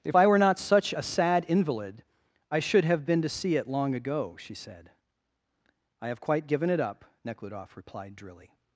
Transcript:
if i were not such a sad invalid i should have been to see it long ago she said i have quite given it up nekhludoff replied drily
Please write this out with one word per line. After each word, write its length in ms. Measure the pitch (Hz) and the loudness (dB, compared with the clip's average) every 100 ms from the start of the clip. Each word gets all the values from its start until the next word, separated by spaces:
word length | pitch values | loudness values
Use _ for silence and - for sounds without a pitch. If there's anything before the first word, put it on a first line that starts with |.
if 140 | - | 4
i 120 | 180 202 | 6 6
were 120 | 202 | 6
not 200 | 196 180 | 4 2
such 360 | - 202 - | 2 2 2
a 80 | 156 | -8
sad 420 | - - 175 175 170 | -4 0 2 2 2
invalid 540 | 175 156 113 101 107 _ _ _ _ _ | 0 2 -4 -8 -14 _ _ _ _ _
i 80 | 156 | -4
should 260 | - 208 | 2 2
have 200 | 165 170 | 4 0
been 180 | 143 170 | 2 0
to 60 | 156 | 0
see 280 | - 190 151 | -4 -2 -2
it 100 | 123 | -2
long 280 | 135 139 | -2 -2
ago 420 | 127 123 147 101 87 | -4 -4 -6 -6 -10
she 160 | - | -16
said 360 | 104 - 87 82 _ _ _ _ _ _ _ _ _ _ _ | -16 -16 -20 -20 _ _ _ _ _ _ _ _ _ _ _
i 80 | 117 | -10
have 120 | 120 | -8
quite 260 | - 156 147 | -2 -2 0
given 240 | 147 170 | -2 0
it 80 | 175 | 0
up 260 | 113 101 - _ | -2 -8 -20 _
nekhludoff 520 | 120 110 101 101 92 - | -12 -10 -12 -12 -14 -18
replied 380 | - 104 98 | -16 -16 -14
drily 360 | 95 98 87 90 _ _ | -16 -20 -20 -20 _ _